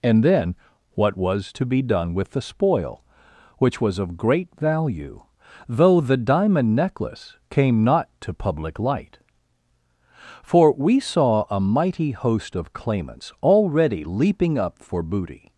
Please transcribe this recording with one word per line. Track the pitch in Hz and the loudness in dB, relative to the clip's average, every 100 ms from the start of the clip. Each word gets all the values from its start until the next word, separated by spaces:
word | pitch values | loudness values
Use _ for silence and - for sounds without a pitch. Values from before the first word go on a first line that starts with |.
And | 123 160 | 4 4
then, | 170 185 87 - _ _ _ | 4 2 0 -8 _ _ _
what | - 104 | -2 -2
was | 92 92 98 95 | 0 -2 -2 -6
to | - | -8
be | 127 131 | -2 -2
done | 127 95 85 | 0 -2 0
with | 87 95 | -4 -4
the | 135 | -8
spoil, | - - 196 143 71 58 _ _ _ _ _ _ | -10 -2 0 0 -4 -12 _ _ _ _ _ _
which | 131 - | -2 0
was | 110 92 | -4 -2
of | 92 87 | -6 -4
great | 113 156 180 - | 0 0 -4 -4
value; | 156 160 156 82 135 - _ _ _ - - | -2 0 -2 -6 -10 -16 _ _ _ -20 -8
though | 117 180 175 | 2 4 4
the | 127 131 | 2 0
diamond | 113 151 208 170 117 | 2 2 2 2 4
necklace | 113 185 - - - - - _ | 2 0 -4 -10 -10 -20 -20 _
came | - 135 113 | 0 2 4
not | 113 160 - _ | 4 2 -2 _
to | - | -12
public | - 101 78 80 - | -6 -6 -4 -8 -4
light? | 117 120 71 _ _ _ _ _ _ _ _ _ _ - - - | -4 -4 -10 _ _ _ _ _ _ _ _ _ _ -20 -20 -20
For | - 175 156 | 0 4 4
we | 135 151 262 | 4 2 2
saw | - 175 131 107 104 | 0 0 2 2 0
a | 101 | -2
mighty | 98 120 180 175 151 | 0 0 0 -2 -6
host | 110 123 113 - | -2 -2 -2 -4
of | 92 80 | -10 -10
claimants | - - 104 67 58 - _ | -10 -6 -6 -6 -14 -20 _
already | 151 202 202 151 160 104 | 2 4 2 0 0 -2
leaping | 82 98 185 196 175 143 | -6 -2 -2 0 -2 0
up | 90 _ | -4 _
for | - 87 | -8 -6
booty. | 85 98 85 62 _ | -4 -6 -6 -12 _